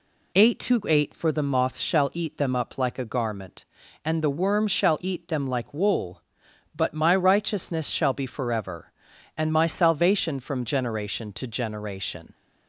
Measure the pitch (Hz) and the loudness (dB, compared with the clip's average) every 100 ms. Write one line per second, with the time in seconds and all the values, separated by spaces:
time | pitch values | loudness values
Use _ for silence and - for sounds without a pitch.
0 | _ _ _ 190 233 - - 240 - 151 | _ _ _ 4 4 2 0 0 2 2
1 | 147 - 165 147 143 131 127 - - 160 | 2 -2 -2 0 0 2 0 -2 0 2
2 | 143 170 165 - 135 127 120 - 127 - | 2 -2 -6 -2 0 0 -2 -2 -4 -2
3 | 120 127 110 101 95 - _ _ - _ | -4 -2 -2 -4 -10 -14 _ _ -20 _
4 | 160 165 147 143 190 208 214 - 185 156 | -4 0 0 0 0 2 0 2 2 2
5 | 185 185 - 151 135 123 117 147 202 151 | -2 -4 -4 -2 0 -2 -4 -2 0 0
6 | 90 95 _ _ _ _ _ - 160 151 | -4 -10 _ _ _ _ _ -4 -2 2
7 | 160 190 185 202 - 202 - 165 156 - | 2 4 4 2 0 -6 -4 -4 -4 0
8 | 151 131 131 - 123 113 101 85 - _ | 0 0 -4 -4 -2 -2 -2 -10 -12 _
9 | _ - - - 156 160 165 - 165 151 | _ -20 -14 -4 0 2 0 4 2 4
10 | 175 208 - 139 - 131 120 139 123 110 | 2 2 -2 -4 -4 -4 0 -2 0 -2
11 | 104 - 107 - 127 110 113 107 104 95 | -4 -6 -8 -8 -8 -4 -4 -4 -6 -6
12 | - 82 82 - _ _ | -8 -10 -14 -20 _ _